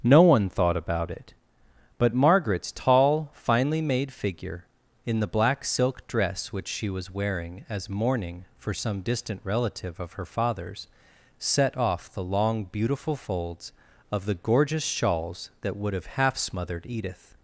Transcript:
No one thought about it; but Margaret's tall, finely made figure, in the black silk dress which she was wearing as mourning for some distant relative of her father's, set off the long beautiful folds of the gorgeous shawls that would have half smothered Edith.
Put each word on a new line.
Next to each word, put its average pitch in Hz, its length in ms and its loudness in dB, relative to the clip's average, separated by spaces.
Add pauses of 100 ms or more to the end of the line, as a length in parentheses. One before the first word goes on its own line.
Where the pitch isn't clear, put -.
No 139 200 8
one 120 260 6
thought 87 260 2
about 85 360 -2
it; - 240 -14 (640)
but 120 160 4
Margaret's 135 580 4
tall, 143 600 2
finely 139 480 0
made 139 320 -2
figure, 87 500 -6 (400)
in 113 160 0
the 104 80 0
black 117 340 2
silk - 460 -2
dress 92 460 -2
which 95 140 -6
she - 200 -4
was 92 220 -6
wearing 95 580 -4
as 101 220 -8
mourning 98 560 -2 (100)
for - 160 -6
some 98 300 -4
distant 117 420 -4
relative 98 560 -4
of 87 140 -8
her 85 100 -8
father's, 95 640 -4 (500)
set - 380 0
off 107 340 -2
the 95 140 -6
long 107 400 0
beautiful 127 540 -2
folds 85 560 -6 (360)
of 98 140 -2
the 101 120 0
gorgeous 143 480 2
shawls 87 680 -2 (100)
that 95 160 -4
would 101 160 -2
have 92 140 -4
half 135 320 0
smothered 87 500 -6
Edith. 104 460 -8 (100)